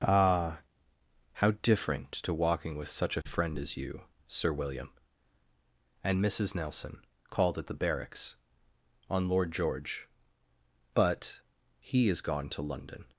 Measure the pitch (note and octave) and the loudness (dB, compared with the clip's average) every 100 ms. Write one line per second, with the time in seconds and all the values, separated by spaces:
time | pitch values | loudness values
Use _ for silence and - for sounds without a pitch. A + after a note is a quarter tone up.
0 | - G2 F#2+ F2+ E2+ D#2+ _ _ _ _ | 6 6 6 4 0 -6 _ _ _ _
1 | _ _ _ - G#2+ G#2 - G#2+ - C#2+ | _ _ _ 0 2 2 2 2 2 -4
2 | C2+ - - D#2+ E2 E2 E2+ D2 D2 - | -4 -8 -4 0 2 0 -2 -6 -4 0
3 | - - - - E2 D2 C#2 - C2+ - | 0 -2 -2 -2 -2 -2 -4 -4 -6 -8
4 | - _ _ - E2+ D2 C#2+ C2 B1 _ | -14 _ _ 0 0 0 -4 -6 -10 _
5 | _ _ _ _ _ _ _ _ _ _ | _ _ _ _ _ _ _ _ _ _
6 | G2 F#2+ G2+ - G2+ F2+ D#2 - - D#2 | 0 2 2 2 0 0 -2 -4 -6 -12
7 | _ _ _ - F2+ E2 - D2 F2 C#2+ | _ _ _ 2 2 2 -6 -2 0 -2
8 | C#2 - - - _ _ _ _ _ _ | -4 -6 -8 -10 _ _ _ _ _ _
9 | _ F#2+ F#2 F#2 F2 D#2 E2 C2+ D2 - | _ -2 2 2 0 0 0 -2 -8 -10
10 | - _ _ _ _ _ _ _ _ - | -14 _ _ _ _ _ _ _ _ 4
11 | F2+ F2+ - - _ _ _ _ - B2+ | 4 2 -6 -12 _ _ _ _ -2 2
12 | A2+ F2 - D2+ C#2+ - D2 C2+ C2+ - | 2 2 0 -2 -4 -6 -4 -6 -8 -14
13 | - | -16